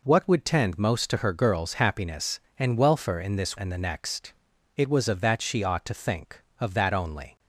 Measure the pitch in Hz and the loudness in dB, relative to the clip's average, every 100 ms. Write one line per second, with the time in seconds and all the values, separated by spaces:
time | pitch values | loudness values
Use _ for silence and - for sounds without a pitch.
0 | 135 170 - 175 - 160 104 82 107 120 | 6 4 6 2 4 2 2 2 2 2
1 | - 120 107 85 120 87 82 - 110 104 | 0 0 0 2 2 2 -2 0 0 0
2 | 85 76 - - _ - 131 117 143 156 | -8 -6 -6 -8 _ -4 -2 4 4 4
3 | - 87 95 101 92 - 95 90 90 80 | 0 -4 -2 -2 -4 -4 -6 -4 -4 -6
4 | - - - _ _ _ _ - 135 143 | -8 -10 -12 _ _ _ _ -4 0 2
5 | 117 92 113 113 - 120 92 87 - - | 0 0 0 0 -2 -2 -2 -2 -4 -6
6 | - 90 - - _ _ 113 98 95 95 | -4 -6 -8 -20 _ _ -4 0 0 0
7 | 85 76 - _ | -4 -8 -14 _